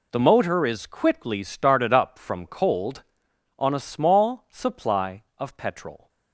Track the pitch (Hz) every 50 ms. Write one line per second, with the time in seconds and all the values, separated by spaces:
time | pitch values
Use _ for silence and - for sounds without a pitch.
0 | _ _ - 120 123 156 214 247 202 175 175 180 151 120 113 101 - - - -
1 | - 320 - _ _ 120 107 101 98 - - - - 135 135 127 123 110 123 131
2 | 101 - _ - - - 104 90 90 - - - 190 190 113 90 95 117 135 -
3 | _ _ _ _ _ _ _ _ _ _ _ - 135 135 143 139 - - - -
4 | 151 170 190 202 214 233 254 - _ _ _ - - 254 - - - 117 104 98
5 | 95 95 92 107 _ _ _ _ 139 135 _ - - 101 90 - - 82 73 -
6 | _ _ _ _ _ _